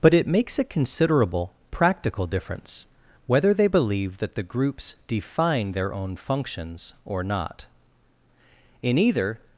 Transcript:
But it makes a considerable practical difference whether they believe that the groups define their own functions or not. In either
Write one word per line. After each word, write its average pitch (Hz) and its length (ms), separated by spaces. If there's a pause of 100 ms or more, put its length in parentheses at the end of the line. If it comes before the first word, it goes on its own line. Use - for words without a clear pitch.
But 160 140
it 170 120
makes 185 300
a 277 60
considerable 127 880 (160)
practical 165 560
difference - 600 (420)
whether 143 260
they 202 140
believe 101 500
that - 180
the 107 80
groups 135 520 (120)
define 113 640
their 95 240
own 95 220
functions 87 800 (120)
or 92 160
not. 95 440 (1160)
In 123 160
either 131 420 (200)